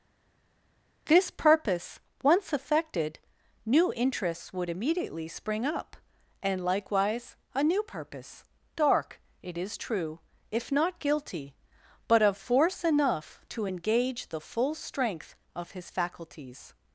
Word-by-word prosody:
This 360 +4 +7
purpose 305 - +3 0.2
once 330 +5 +4
effected, 275 - 0 0.4
new 310 +11 +4
interests 205 -11 -2
would 180 -1 -3
immediately 185 - -2
spring 215 +7 -4
up, 305 +4 -3 0.5
and 190 -2 -1
likewise 200 +5 0 0.2
a 275 - 0
new 360 +7 +3
purpose; 455 - -11 0.3
dark, 300 -3 +2 0.2
it 175 -1 -8
is 190 +5 -4
true, 165 -7 -4 0.3
if 230 +5 -2
not 315 +6 +1
guilty, 235 - -2 0.5
but 230 -1 +6
of 205 -2 +4
force 285 - +2
enough 290 - +1
to 215 -3 -4
engage 225 +7 0
the 160 -2 -5
full 255 - -1
strength 235 - -4 0.2
of 175 0 -7
his 180 -2 -10
faculties. 165 -7 -7
225 Hz, 120 wpm, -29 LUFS, 180-295 Hz, 0.5 s, This